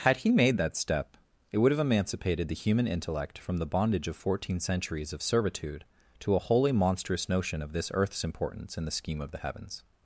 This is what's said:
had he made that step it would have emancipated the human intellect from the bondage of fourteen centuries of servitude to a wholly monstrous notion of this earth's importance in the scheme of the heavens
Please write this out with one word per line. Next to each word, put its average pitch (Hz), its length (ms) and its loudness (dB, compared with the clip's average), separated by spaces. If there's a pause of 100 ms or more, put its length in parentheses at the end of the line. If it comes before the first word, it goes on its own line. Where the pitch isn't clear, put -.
had 131 160 6
he - 140 2
made 131 260 6
that 82 180 0
step - 400 -2 (360)
it 104 80 0
would 127 120 6
have 147 60 2
emancipated 98 720 0
the 82 80 -4
human 110 320 2
intellect 80 500 -4
from 92 200 -4
the 82 100 0
bondage 92 400 0
of 80 80 -4
fourteen 95 440 -2
centuries 82 540 -4
of 76 80 -8
servitude 87 640 -2 (360)
to 101 120 0
a 92 60 4
wholly 127 320 4
monstrous 92 580 0
notion 92 320 0
of 76 100 -8
this 82 220 -4
earth's 98 300 0
importance - 560 -6
in 82 60 -4
the 78 40 -4
scheme 76 320 -6
of 71 80 -8
the 78 80 -10
heavens - 460 -10 (220)